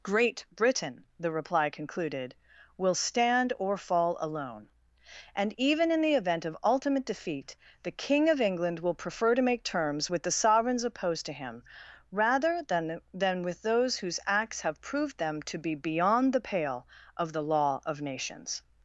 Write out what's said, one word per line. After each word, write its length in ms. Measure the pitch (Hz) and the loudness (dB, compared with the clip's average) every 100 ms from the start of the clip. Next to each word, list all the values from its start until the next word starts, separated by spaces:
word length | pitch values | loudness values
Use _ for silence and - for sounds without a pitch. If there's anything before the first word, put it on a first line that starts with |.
"Great 400 | - 208 240 - - | 0 2 2 0 -18
Britain," 520 | - 233 254 156 120 - _ | 2 2 2 -4 -8 -20 _
the 100 | 170 | -2
reply 400 | 160 151 170 151 | -2 0 2 2
concluded, 680 | - 151 - 156 139 127 - _ - - - | -2 -8 -4 -4 -4 -8 -12 _ -20 -20 0
"will 180 | 185 | 0
stand 560 | 175 - 240 240 247 254 - | 2 0 2 4 4 2 -2
or 180 | 190 | -2
fall 400 | 196 - 175 170 175 | -2 0 2 2 0
alone; 480 | 156 156 131 110 104 _ _ _ - - - | -4 -4 -8 -10 -18 _ _ _ -20 -20 -10
and 180 | - 202 208 | -4 -4 0
even 340 | 269 302 330 | 2 4 4
in 80 | 320 | 4
the 140 | 311 | 4
event 320 | 285 180 170 | 2 2 0
of 100 | 165 160 | -2 -2
ultimate 400 | 208 269 285 277 | 2 2 2 0
defeat, 500 | 254 202 190 139 - - - _ | -2 -6 -4 -6 -8 -20 -20 _
the 80 | 175 | -10
King 380 | - - 285 320 | -10 2 4 4
of 100 | 294 | 4
England 400 | 214 180 175 170 | 2 0 -2 0
will 140 | 175 | -2
prefer 420 | 165 175 - 226 | -2 -8 0 2
to 60 | 240 | 4
make 200 | 247 240 | 2 0
terms 480 | - 185 151 147 - | -2 0 0 -2 -2
with 140 | 175 | -2
the 160 | 180 - | -2 2
sovereigns 460 | 220 220 233 247 | 4 4 4 -2
opposed 420 | 240 - 180 160 | -4 -4 -4 -2
to 80 | - | -6
him 300 | 139 131 113 - - - - _ | -10 -10 -12 -16 -20 -20 -20 _
rather 500 | 190 220 269 320 339 | 0 2 4 2 -2
than 400 | 302 175 160 165 _ | 0 -2 0 -6 _
than 300 | 180 190 185 | -2 0 0
with 220 | 175 175 | -4 -2
those 340 | 220 233 254 247 | 0 2 2 -2
whose 220 | 180 160 - | -4 -4 0
acts 340 | 202 214 - | 0 -2 -4
have 180 | 165 151 | -4 -4
proved 360 | - 285 294 - | -6 -4 -4 -4
them 240 | 160 151 | -4 -4
to 160 | - 165 | -8 -6
be 160 | 160 | -6
beyond 580 | 151 160 160 185 233 262 | -4 -4 0 2 4 2
the 140 | 254 | 0
pale 420 | - 190 147 123 - - - - | -2 -2 -2 -4 -10 -20 -18 -6
of 160 | 170 | -4
the 120 | 156 | -4
law 360 | 151 156 143 135 - | 0 2 2 0 -4
of 160 | 147 | -4
nations." 640 | 147 131 - - - - _ _ | -6 -6 -8 -10 -10 -10 _ _